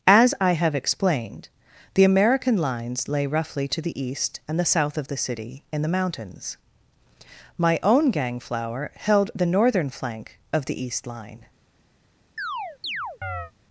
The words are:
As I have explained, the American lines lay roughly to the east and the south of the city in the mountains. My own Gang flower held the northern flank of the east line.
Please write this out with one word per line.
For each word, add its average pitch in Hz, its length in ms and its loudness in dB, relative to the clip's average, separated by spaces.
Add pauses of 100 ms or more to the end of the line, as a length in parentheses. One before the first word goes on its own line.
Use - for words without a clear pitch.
As 226 340 8
I 185 120 4
have 156 220 2
explained, 139 720 -2 (440)
the 190 100 6
American 214 540 4
lines 123 500 -2
lay 143 200 0
roughly 147 400 -2
to - 140 -4
the 156 200 -4
east - 460 -6
and 160 120 0
the 175 60 0
south 147 320 2
of 139 100 -4
the 139 100 -4
city 120 540 -6
in 151 100 -2
the 151 60 0
mountains. 170 720 -4 (1000)
My 165 260 2
own 269 280 4
Gang 123 280 -2
flower 117 560 -6
held 202 400 2
the 180 100 0
northern 185 440 2
flank 113 500 -10 (120)
of 151 140 -2
the - 160 -6
east 123 240 -6
line. 113 400 -12 (2250)